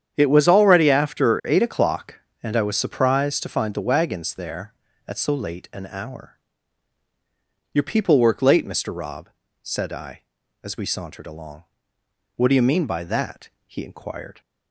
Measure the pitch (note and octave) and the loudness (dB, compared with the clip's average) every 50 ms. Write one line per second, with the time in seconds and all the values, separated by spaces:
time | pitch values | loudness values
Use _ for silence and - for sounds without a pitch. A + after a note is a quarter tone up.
0 | _ _ _ - D3 C3 C#3+ D3+ C#3 F3 F3 G#3 G#3 G3+ F#3 E3+ D#3+ D3 C3+ C#3 | _ _ _ 2 2 6 6 6 6 6 6 6 8 6 6 6 6 4 4 4
1 | D3+ D3 - - C#3+ A#2 A2 - - - C#3+ F3+ A#3 A3+ - - A2 D#2+ D#2+ - | 2 -2 -2 0 2 2 2 2 0 0 2 2 2 0 2 0 2 2 0 -4
2 | - - - _ _ _ _ _ - A2+ G#2+ A#2 G#2+ G#2 G#2 - - A2+ - - | -8 -16 -20 _ _ _ _ _ -8 -2 0 0 0 0 -2 -4 -6 -8 -2 0
3 | C3+ B2+ C3 C#3 C#3+ C#3+ - - - D3+ - C3+ A2 G#2+ G2+ A2 F#2+ A#2 B2+ D3+ | 2 2 2 0 0 -2 -6 -8 -10 -4 -4 -2 -2 -2 -4 -4 -2 0 0 0
4 | E3+ D3 G#2 E2+ E2 - - - F2+ E2 D#2+ F2 G2 G#2+ _ _ _ _ _ _ | 0 -2 -4 -8 -8 -10 -10 -8 -8 -8 -8 -8 -10 -12 _ _ _ _ _ _
5 | _ - G#2 - - - A2 C#3 G#2 E2+ E2+ - - _ - G2 F#2+ - - G2 | _ -12 -8 -6 -4 -4 -2 -2 -4 -6 -8 -10 -12 _ -12 -12 -12 -10 -8 -10
6 | G#2 B2+ C3 - - - _ _ _ _ _ _ _ _ _ _ _ _ _ _ | -10 -10 -12 -14 -16 -18 _ _ _ _ _ _ _ _ _ _ _ _ _ _
7 | _ _ _ _ _ _ _ _ _ _ _ _ _ _ _ D3 C#3 - - A3 | _ _ _ _ _ _ _ _ _ _ _ _ _ _ _ -2 -2 0 -2 -2
8 | G3+ - D#3 C3 A#2+ A#2 G#2+ - C3 C3 D#3 E3+ - G2 F#2 - - - F2 F2 | 4 4 4 6 6 4 2 4 4 4 4 4 2 -4 -8 -6 -6 -6 -8 -8
9 | D#2+ D2 C#2+ D2+ E2+ _ _ _ _ _ _ _ _ - - - F#2+ E2 F2 C#2+ | -8 -8 -10 -12 -14 _ _ _ _ _ _ _ _ -8 -6 -6 -4 -4 -6 -10
10 | D#2 C#2+ - - _ _ _ _ _ _ _ _ - G2+ - - G2+ - - G#2 | -10 -12 -14 -16 _ _ _ _ _ _ _ _ -14 -12 -8 -8 -6 -6 -6 -8
11 | F2 D#2+ - - - E2 D#2 E2 D#2+ D#2 D2 D2+ _ _ _ _ _ _ _ _ | -8 -12 -14 -14 -14 -14 -12 -12 -14 -14 -16 -18 _ _ _ _ _ _ _ _
12 | _ _ _ _ _ _ _ - B2 B2+ C#3 C3 A#2+ B2 D3 F#3 D#3+ A2+ F2 E2 | _ _ _ _ _ _ _ 0 2 4 4 4 4 4 2 0 0 -2 -4 -6
13 | F2 E2+ G#2 B2+ C#3 - - _ - - _ _ _ _ - - D2 - - - | -4 -4 -4 -4 -4 -6 -10 _ -20 -20 _ _ _ _ -10 -10 -10 -10 -14 -14
14 | - - - - - - - - _ _ _ _ _ _ | -12 -12 -10 -10 -12 -14 -18 -20 _ _ _ _ _ _